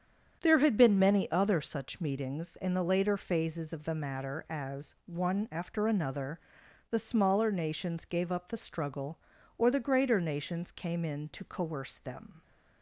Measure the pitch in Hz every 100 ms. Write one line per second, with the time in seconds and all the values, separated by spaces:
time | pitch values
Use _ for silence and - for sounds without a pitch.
0 | _ _ _ _ 320 311 285 214 240 196
1 | 190 202 - 175 202 175 - 147 - -
2 | 160 135 131 143 170 - 185 180 175 190
3 | 196 202 - 170 165 156 160 156 160 160
4 | 143 135 135 147 - 156 135 139 147 -
5 | - 170 180 196 220 160 - - 220 208
6 | 143 135 135 165 _ - - - _ 226
7 | - 226 190 196 220 190 160 156 175 165
8 | - 170 175 175 - 226 - - 143 139
9 | 139 165 _ _ - - 233 269 262 262
10 | 269 208 170 147 - 170 180 - 170 170
11 | 165 143 151 - - - 165 147 131 -
12 | 131 123 - - _ _ _ _